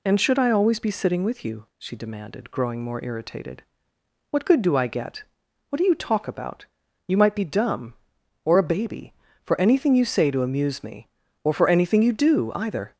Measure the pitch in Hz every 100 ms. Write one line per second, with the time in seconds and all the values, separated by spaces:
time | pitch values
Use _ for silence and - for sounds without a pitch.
0 | 196 202 - 262 247 214 214 226 214 -
1 | 180 175 196 247 - 107 - _ - 113
2 | 110 107 104 113 107 - 123 120 120 120
3 | 127 113 113 - - 65 _ _ _ _
4 | _ _ _ 285 - 311 180 139 123 123
5 | 120 - - _ _ _ _ 285 381 339
6 | - 220 - - - - - _ _ _
7 | - 190 208 208 175 196 233 117 110 -
8 | _ _ _ _ 151 180 160 170 226 131
9 | - _ _ _ - - 196 262 294 254
10 | 240 - 151 131 127 135 143 135 113 110
11 | - _ _ _ 151 151 175 175 180 214
12 | 226 220 294 285 113 165 220 123 98